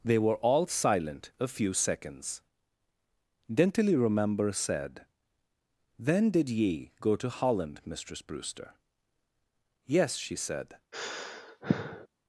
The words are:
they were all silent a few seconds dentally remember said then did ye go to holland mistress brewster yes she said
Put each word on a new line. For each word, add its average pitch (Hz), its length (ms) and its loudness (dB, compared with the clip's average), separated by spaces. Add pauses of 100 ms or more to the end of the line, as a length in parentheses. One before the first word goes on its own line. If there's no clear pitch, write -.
they 117 140 4
were 110 200 4
all 139 280 4
silent 85 720 0
a 131 80 -2
few 101 260 -2
seconds - 680 -4 (1040)
dentally 185 480 4
remember 104 560 2
said 71 540 -4 (960)
then 185 320 2
did 160 180 2
ye 98 500 0
go 107 160 2
to 127 140 -6
holland 98 560 -2
mistress - 380 -12
brewster - 500 -12 (1120)
yes 156 300 2
she - 200 -8
said - 460 -8 (1500)